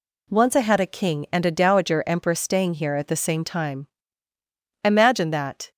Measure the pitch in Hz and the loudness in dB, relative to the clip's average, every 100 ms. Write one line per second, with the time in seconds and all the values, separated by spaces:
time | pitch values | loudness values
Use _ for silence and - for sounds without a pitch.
0 | _ _ _ 202 247 285 214 202 185 - | _ _ _ 2 4 2 2 0 0 -2
1 | 190 151 147 175 175 160 180 196 175 156 | -2 -2 -2 -2 0 2 4 4 2 -2
2 | - 170 175 170 - 190 185 156 151 143 | 0 -2 -2 -4 -2 -2 -2 -2 -4 -4
3 | 147 160 - 160 160 - 151 135 143 _ | -4 -4 -2 -4 -4 -6 -6 -8 -14 _
4 | _ _ _ _ _ _ _ _ 208 208 | _ _ _ _ _ _ _ _ 2 4
5 | 226 226 165 156 139 - - | 4 2 -2 -2 -6 -10 -16